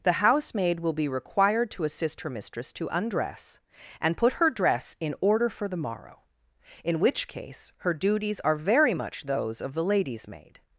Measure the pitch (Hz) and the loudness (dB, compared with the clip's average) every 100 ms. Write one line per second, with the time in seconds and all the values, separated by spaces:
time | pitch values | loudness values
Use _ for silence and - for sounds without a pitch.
0 | 185 165 208 294 285 220 180 170 165 151 | 0 4 4 4 0 0 0 2 0 0
1 | 147 131 - - 196 220 240 - 156 - | 0 -2 -2 2 4 4 -2 -2 -2 0
2 | 156 - 151 123 - - - - 165 175 | -2 -4 -6 -6 -6 -6 -8 -6 -4 -2
3 | 226 190 87 - - - _ - - - | -2 -2 -4 -6 -10 -10 _ -20 -20 -4
4 | 160 165 240 - 330 226 170 120 - - | -2 2 2 4 0 4 2 2 -2 -4
5 | 156 - 196 214 233 - 202 180 135 107 | -4 0 2 2 0 -2 -4 -4 -4 -6
6 | 64 - _ _ _ _ - - 165 160 | -12 -20 _ _ _ _ -20 -6 -2 4
7 | 208 - - - 85 131 - _ 180 156 | 4 2 -4 -8 -10 -12 -14 _ -2 0
8 | 190 214 208 208 151 151 156 247 294 165 | 0 0 0 0 0 0 2 4 4 2
9 | 110 - 139 131 113 113 131 147 175 202 | -4 -8 -4 -2 -2 -4 -4 -2 0 2
10 | 151 113 - 82 76 - _ | 0 -4 -8 -12 -16 -20 _